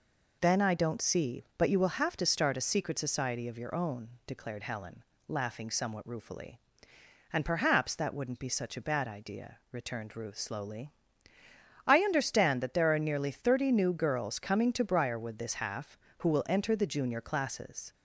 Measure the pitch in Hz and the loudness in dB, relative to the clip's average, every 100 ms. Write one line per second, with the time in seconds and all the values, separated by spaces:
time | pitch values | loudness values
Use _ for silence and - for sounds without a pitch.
0 | _ _ _ _ 175 190 202 175 160 160 | _ _ _ _ 4 4 4 2 2 2
1 | - 180 135 123 - - 170 196 185 - | 0 2 0 -4 -12 0 2 4 2 2
2 | 311 - 170 - 147 127 - 202 - 160 | -2 0 -2 2 0 0 0 -2 -2 -2
3 | 143 - 131 120 120 117 120 170 175 123 | -2 0 -2 -2 -6 -6 -6 -2 -2 -4
4 | 113 120 - 135 117 107 - 110 90 - | -8 -16 -12 -10 -8 -8 -6 -8 -8 -14
5 | _ _ - 151 123 - 113 - 120 107 | _ _ -6 -4 -4 -6 -4 -4 -4 -6
6 | 113 117 - - - 120 _ _ - - | -8 -10 -8 -12 -12 -16 _ _ -20 -20
7 | - _ _ 165 - 165 277 196 - - | -20 _ _ -4 -2 0 2 2 0 -4
8 | 151 143 127 123 131 - 123 - 131 151 | -4 -4 -8 -8 -6 -4 -4 -8 -2 -2
9 | 120 104 107 104 98 - _ 123 - 120 | -2 -8 -10 -10 -12 -18 _ -12 -8 -8
10 | 107 113 110 101 - 107 101 107 143 _ | -8 -8 -10 -8 -6 -6 -6 -8 -12 _
11 | _ _ - - - - - - - 294 | _ _ -20 -20 -20 -20 -20 -8 6 6
12 | 403 330 - 220 165 127 127 175 160 156 | 6 2 4 4 4 4 0 4 4 4
13 | 151 147 143 - 240 262 269 226 180 170 | 2 0 -2 0 2 4 4 4 4 4
14 | 160 127 104 - - 202 240 240 226 180 | 2 0 -2 -6 0 2 2 2 2 2
15 | 135 117 117 110 117 - 107 101 143 - | 2 0 -4 -6 -6 -4 -4 -4 -8 -18
16 | _ _ 170 151 - 190 202 220 185 147 | _ _ 2 2 4 0 2 0 0 0
17 | 127 117 - 147 135 - - - - _ | 0 -2 -4 -4 -4 -6 -10 -12 -16 _